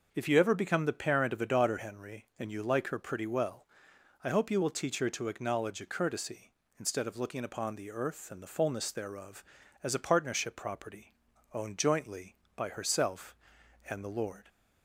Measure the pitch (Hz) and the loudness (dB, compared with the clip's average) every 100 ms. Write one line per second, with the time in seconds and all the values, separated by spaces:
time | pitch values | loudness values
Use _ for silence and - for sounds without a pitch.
0 | _ - 143 147 185 196 190 165 151 143 | _ -4 6 8 8 4 4 2 2 0
1 | 160 139 127 113 113 127 120 104 113 101 | 2 4 2 0 2 6 6 4 -6 -12
2 | 101 107 _ _ 107 107 107 135 - 123 | -14 -14 _ _ -6 -4 2 0 0 -6
3 | - 120 110 127 104 - _ - - - | -4 -4 -2 0 0 -4 _ -20 -20 -20
4 | _ _ - 185 220 208 160 - 139 - | _ _ 0 0 2 0 0 0 -4 0
5 | 123 - 117 107 120 117 110 101 98 - | -2 0 -6 -4 0 0 0 -6 -8 -2
6 | 175 117 - 120 - _ _ _ 101 - | 0 -2 -6 -12 -18 _ _ _ -2 -2
7 | 113 107 123 131 120 - 110 104 101 110 | -2 -4 -6 -4 -6 -4 -4 -6 -10 -4
8 | 139 - - 95 95 - 156 120 - - | -4 -6 -14 -14 -8 2 2 2 -4 -4
9 | 101 101 98 101 - - - _ 135 127 | -8 -10 -14 -18 -20 -20 -20 _ -2 -2
10 | - 170 143 - 117 - 110 98 - 104 | 6 4 6 -2 -4 -6 -8 -8 -10 -16
11 | - _ _ _ _ 117 107 101 147 156 | -20 _ _ _ _ -6 -6 2 4 4
12 | 143 95 95 _ _ - 107 - - - | 0 -12 -12 _ _ -6 -4 -2 0 2
13 | 117 92 - - _ - - - - 101 | 2 0 -16 -20 _ -20 -20 -20 -8 -6
14 | 101 107 104 92 - _ _ _ | -4 -2 -2 -4 -20 _ _ _